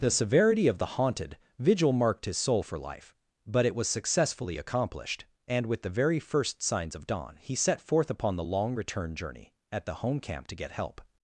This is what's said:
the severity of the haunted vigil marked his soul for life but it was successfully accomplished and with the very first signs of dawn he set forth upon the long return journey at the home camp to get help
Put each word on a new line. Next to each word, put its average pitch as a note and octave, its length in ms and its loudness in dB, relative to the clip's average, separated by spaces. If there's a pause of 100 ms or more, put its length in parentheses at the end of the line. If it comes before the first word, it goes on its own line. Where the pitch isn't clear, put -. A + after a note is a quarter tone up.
the B2+ 80 4
severity F#3 560 4
of G#2+ 140 4
the - 180 -2
haunted B2 400 -2 (220)
vigil D#3+ 340 4
marked A#2+ 320 2
his F#2 100 -4
soul A2 280 2
for - 160 -6
life C#2+ 340 -12 (320)
but A#2+ 220 2
it G2 80 0
was A2+ 120 -2
successfully - 720 -2
accomplished D#2 680 -4 (220)
and B2 200 -2
with A2+ 160 -2
the F#2+ 80 -4
very C#3+ 280 2
first - 440 -2
signs E2+ 320 -2
of D#2 100 -12
dawn E2 340 -6
he - 140 -8
set - 260 0
forth D#3 300 2
upon A2 260 0
the E2+ 80 -2
long G2 300 0
return F#2 420 -4
journey B1+ 380 -10 (180)
at G#2 140 -6
the F2 160 -6
home C#3 180 -2
camp C2+ 280 -8
to - 80 -10
get D#2+ 160 -8
help - 300 -6 (240)